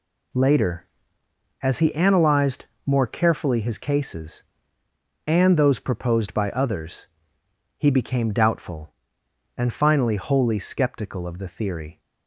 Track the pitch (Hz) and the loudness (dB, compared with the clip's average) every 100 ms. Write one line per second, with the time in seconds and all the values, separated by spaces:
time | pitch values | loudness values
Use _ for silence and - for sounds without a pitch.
0 | _ _ _ 127 131 147 98 82 _ _ | _ _ _ 0 2 2 0 -2 _ _
1 | _ _ _ _ _ _ 135 127 165 147 | _ _ _ _ _ _ -4 0 0 2
2 | 185 190 156 147 143 - - _ - 139 | 2 4 4 2 0 -2 -14 _ -2 0
3 | 127 - 170 160 143 120 107 110 - 143 | 0 0 0 2 0 -2 -2 -4 -2 -2
4 | 139 82 78 - _ _ _ _ _ _ | -2 -8 -10 -14 _ _ _ _ _ _
5 | _ _ - 170 185 160 147 131 - 117 | _ _ 0 2 4 4 4 2 -2 -4
6 | 123 117 107 110 104 - 135 92 80 - | 0 0 0 -2 -2 -2 -2 -4 -6 -12
7 | - _ _ _ _ _ _ _ 147 131 | -16 _ _ _ _ _ _ _ 0 2
8 | - 127 113 107 110 - - 80 78 _ | 0 -2 -2 2 2 0 -8 -10 -12 _
9 | _ _ _ _ _ - 123 - 151 151 | _ _ _ _ _ -4 -4 2 2 4
10 | 120 104 - 139 123 107 - - 127 - | 2 0 0 0 2 0 -2 -2 -2 -2
11 | 107 92 87 87 95 - 104 85 78 - | -8 -6 -8 -8 -10 -6 -4 -4 -8 -14
12 | _ _ | _ _